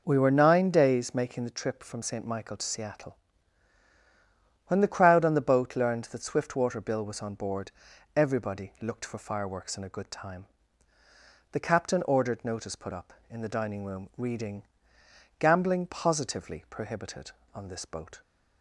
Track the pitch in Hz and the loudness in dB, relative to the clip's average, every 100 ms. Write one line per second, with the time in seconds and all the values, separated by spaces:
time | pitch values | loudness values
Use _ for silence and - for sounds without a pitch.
0 | - 139 135 139 151 175 185 170 135 127 | 2 4 6 6 8 6 6 6 6 4
1 | 123 127 123 - 120 - 135 - - 120 | 0 -4 -4 -6 -8 -6 -6 -6 -12 -10
2 | - 113 113 113 107 104 - - 107 - | -8 -8 -6 -8 -8 -10 -8 -6 -10 -12
3 | 127 - _ _ _ _ _ _ _ _ | -18 -20 _ _ _ _ _ _ _ _
4 | _ _ _ _ _ _ _ 185 202 - | _ _ _ _ _ _ _ 2 2 6
5 | 180 170 160 151 135 127 127 127 120 117 | 8 8 6 2 4 2 2 -2 -2 -2
6 | 113 117 - 156 - 135 123 117 101 110 | -8 -12 -4 -4 -2 -2 -2 -2 -4 -4
7 | 104 104 104 101 101 98 98 _ - - | -6 -8 -10 -6 -4 -4 -8 _ -20 -20
8 | _ 151 151 131 104 98 95 _ 110 - | _ 0 2 0 -2 -8 -12 _ -10 -8
9 | - 107 - 104 101 92 - - 95 - | -12 -12 -8 -6 -6 -8 -10 -10 -10 -10
10 | 98 - 101 92 98 _ _ _ _ _ | -12 -12 -14 -14 -18 _ _ _ _ _
11 | _ _ - _ _ 147 - 170 - 185 | _ _ -20 _ _ -8 2 2 2 -2
12 | 170 135 123 113 120 113 101 - - 92 | 2 2 2 -2 -4 -6 -8 -12 -10 -10
13 | - - _ 117 110 113 107 101 98 95 | -12 -20 _ -10 -6 -4 -4 -6 -8 -8
14 | 98 - 123 117 107 101 - _ _ _ | -10 -8 -6 -6 -8 -10 -14 _ _ _
15 | _ - _ _ 156 175 185 185 180 - | _ -20 _ _ 4 6 4 0 -4 0
16 | 170 156 135 - - 80 _ - 107 107 | 0 2 -2 -8 -8 -12 _ -10 -8 -8
17 | - 69 67 - _ 101 98 90 - 80 | -10 -14 -18 -20 _ -14 -12 -12 -10 -10
18 | 78 - _ _ _ _ | -12 -20 _ _ _ _